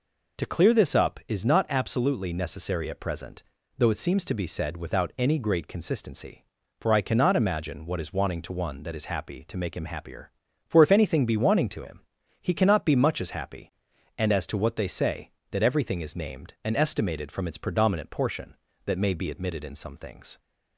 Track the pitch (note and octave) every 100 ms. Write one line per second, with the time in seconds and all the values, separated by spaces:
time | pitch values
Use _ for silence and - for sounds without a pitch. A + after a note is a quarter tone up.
0 | _ _ _ - - - G3+ A#3 F3 A#2
1 | E2+ - - G#2 G#2+ E3+ - C3+ B2+ C3
2 | B2+ B2 F#2 F2 F2+ - - F2 D2 D2+
3 | F2 D2+ A#1+ G#1 _ _ _ - A#2+ G#2+
4 | E3+ F#3+ - A2 F2 - D2+ E2+ E2+ G2
5 | F2+ - B2+ D#3 G#2+ F2+ - F2 - C3+
6 | - C#2 C2 - _ _ _ _ A2+ G#2+
7 | - A#2 D#3 G3 G#2 D#2+ D#2 D#2 E2 F2
8 | D#2 F#2+ G2 E2+ - F2+ E2+ C#2+ D#2 D#2
9 | - E2 - C2+ - F#2 F2 F2+ E2 D#2+
10 | - B1 - _ _ _ _ E3 D#3 G#3
11 | G#3 D#3 A2+ A2 C3+ G#3 A2+ - B1 G1+
12 | _ _ _ _ - F3 F#3+ G#3 - C3
13 | C#3+ - F2 E2+ C2+ - - _ _ _
14 | _ - A2 G2+ - G#2 A2 - F#2+ -
15 | B2+ D#2+ - _ _ G2 A2+ D3 - F2
16 | D#2 - D2 C2+ D#2 _ A2 A2+ D3+ -
17 | G2+ D#2 D2 - F2 - - F2+ A2 E2+
18 | D2 - B2+ - - - _ _ - F#2
19 | G2+ E2+ F2 C#2+ F2+ D#2+ D2 C#2+ D2 C#2
20 | C2+ G1+ - - _ _ _